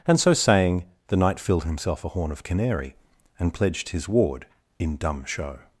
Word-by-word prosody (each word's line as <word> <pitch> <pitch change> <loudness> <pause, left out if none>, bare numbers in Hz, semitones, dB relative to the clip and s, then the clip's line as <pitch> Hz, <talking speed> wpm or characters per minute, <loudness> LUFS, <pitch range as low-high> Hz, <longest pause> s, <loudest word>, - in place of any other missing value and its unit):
And 170 -2 +6
so 180 +1 +7
saying, 90 - +4 0.2
the 100 - +1
knight 95 +1 +3
filled 85 -5 0
himself 80 -2 -4
a - - -4
horn 80 -4 -4
of 75 - -11
canary, 90 - -2 0.4
and 85 -1 -1
pledged - - -1
his - - -5
ward - - +2 0.3
in 80 -4 -3
dumb 70 -3 -4
show. 70 -1 -6
85 Hz, 185 wpm, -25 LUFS, 75-95 Hz, 0.4 s, so